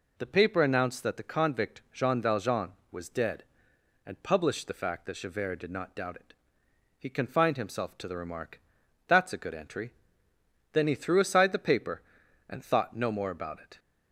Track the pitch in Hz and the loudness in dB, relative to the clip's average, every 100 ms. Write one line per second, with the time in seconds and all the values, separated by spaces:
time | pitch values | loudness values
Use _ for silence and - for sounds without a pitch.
0 | _ _ 120 185 214 175 143 131 127 - | _ _ 0 4 4 6 4 4 2 -2
1 | 113 - - 156 160 117 104 - _ - | -4 -6 -6 0 0 0 -4 -6 _ -2
2 | 131 123 113 107 107 117 87 - _ 92 | 0 2 2 0 0 0 -2 -10 _ -12
3 | 85 - 110 - _ _ _ _ _ _ | -6 -2 -2 -2 _ _ _ _ _ _
4 | - 101 - 185 165 - - - 95 85 | -16 -14 0 2 2 0 -8 -6 -4 -6
5 | - 90 98 92 98 90 85 92 92 - | -8 -10 -8 -6 -4 -6 -8 -8 -8 -8
6 | 90 87 _ _ _ _ _ _ _ _ | -10 -10 _ _ _ _ _ _ _ _
7 | 131 - 120 165 165 139 98 - 95 - | -6 -4 0 2 2 2 -6 -6 -8 -8
8 | 92 90 87 82 80 - _ _ _ _ | -10 -8 -8 -8 -10 -16 _ _ _ _
9 | - 180 180 - 87 80 76 - 120 _ | 2 2 2 -10 -8 -10 -10 -10 -10 _
10 | _ _ _ _ _ _ _ 156 151 131 | _ _ _ _ _ _ _ 0 2 0
11 | - 180 190 185 190 196 - 127 - 85 | 2 2 4 4 4 2 2 0 0 -10
12 | _ _ _ _ - - - 120 - 113 | _ _ _ _ -14 -14 0 0 2 -2
13 | 120 104 98 82 80 78 - - _ _ | -2 -2 -4 -4 -8 -10 -16 -20 _ _
14 | _ | _